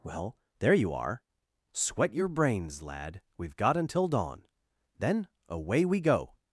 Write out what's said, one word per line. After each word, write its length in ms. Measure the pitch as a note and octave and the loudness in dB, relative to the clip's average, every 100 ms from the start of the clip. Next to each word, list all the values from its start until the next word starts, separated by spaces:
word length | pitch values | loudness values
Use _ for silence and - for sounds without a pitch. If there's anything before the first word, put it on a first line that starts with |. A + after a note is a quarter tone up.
"Well, 340 | F2 D#2+ G2 - _ _ | -10 -8 -8 -10 _ _
there 140 | A2 | 4
you 200 | G3 G2 | 4 2
are. 300 | C2 B1 A#2 _ _ _ _ _ | -2 -4 -6 _ _ _ _ _
"Sweat 420 | - - - D#3+ | -6 -4 0 0
your 140 | D3 F#3+ | 0 -2
brains, 540 | D3+ D3 G#2 E2 D2 | 2 2 2 -4 -8
lad. 400 | D2+ C#2+ D2+ F#2 _ - | -10 -8 -10 -12 _ -10
We've 200 | E2 - | -10 0
got 200 | G#2+ D#3+ | 2 2
until 300 | E3 F3 F#3 | 0 0 2
dawn. 400 | C#3 D#2 - _ _ _ _ _ _ | 0 0 -6 _ _ _ _ _ _
Then 300 | G#2+ A3 F#3+ _ _ | 0 0 -4 _ _
away 380 | E2 D#2 B2+ | -8 0 2
we 160 | F3+ G3 | 2 2
go." 340 | D#3+ A2 B1+ _ _ | 4 2 0 _ _